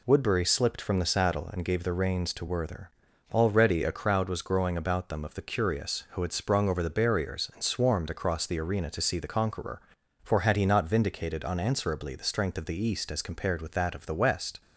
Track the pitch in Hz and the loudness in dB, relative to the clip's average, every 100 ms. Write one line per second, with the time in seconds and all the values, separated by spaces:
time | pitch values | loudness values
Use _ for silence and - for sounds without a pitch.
0 | - 143 117 92 87 - 120 - - 98 | 4 4 6 2 2 2 2 0 -2 0
1 | 85 98 90 82 85 90 87 90 90 87 | 2 2 2 0 -6 -6 -2 -2 0 0
2 | 95 92 87 - 82 87 78 - 98 _ | 0 0 -2 -4 -4 -4 -4 -8 -14 _
3 | _ _ _ 110 117 104 113 82 - - | _ _ _ 2 4 6 6 4 0 -2
4 | 104 98 95 90 - 95 90 87 80 90 | 0 0 0 -4 0 0 2 0 0 -2
5 | - 78 76 - - - 104 71 - - | -2 -6 -6 -8 -8 -2 -2 -2 -4 -8
6 | - - 87 - - 101 101 90 82 92 | -6 -4 -4 -4 2 2 4 2 0 2
7 | 117 101 71 - - - - - 127 104 | 2 2 -2 -6 -8 -4 -4 2 2 2
8 | 80 82 92 82 - 80 80 98 80 - | -2 -2 -2 0 -2 -2 0 -2 -2 -2
9 | - 87 - - 110 - - - - _ | -2 -2 -2 0 0 -2 -10 -12 -16 _
10 | _ _ - 104 101 101 98 104 82 110 | _ _ 0 2 4 4 6 4 4 2
11 | 101 - 82 80 76 90 101 135 - 76 | 2 -2 -4 -4 -2 -2 0 0 -2 -4
12 | 73 64 - - 95 92 80 85 113 95 | -6 -6 -4 0 -2 -2 -4 -2 -2 -2
13 | - 76 - 82 98 85 80 92 87 85 | -4 -6 -6 -4 -2 -2 -4 -2 -2 -4
14 | - 80 123 - - - _ | -6 0 0 0 -8 -12 _